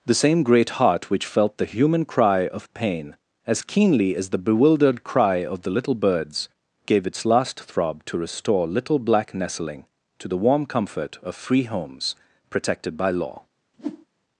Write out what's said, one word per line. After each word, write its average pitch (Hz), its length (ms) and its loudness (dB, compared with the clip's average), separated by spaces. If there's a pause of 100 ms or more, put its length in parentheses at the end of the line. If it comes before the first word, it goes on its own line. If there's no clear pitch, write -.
The 117 100 4
same 156 280 4
great 120 280 4
heart 92 380 2
which 95 160 0
felt 104 320 0
the 95 80 -2
human 151 400 0
cry 98 420 2
of - 260 -10
pain 82 420 -6 (300)
as 113 160 -2
keenly 127 540 2
as 92 140 -6
the 92 80 -2
bewildered 127 680 2
cry 95 420 0
of 87 160 -8
the 98 80 -6
little 113 260 -2
birds 87 540 -2 (360)
gave 101 200 2
its - 200 -8
last 117 340 0
throb 80 460 -4
to - 120 -6
restore 87 500 -2
little 123 320 -2
black 110 340 0
nestling 82 520 -8 (340)
to - 80 -12
the 92 100 -2
warm 131 280 2
comfort 98 580 -6
of 87 120 -10
free 131 280 0
homes 82 520 -8 (340)
protected 90 480 -4
by 92 140 0
law. 85 320 -4 (960)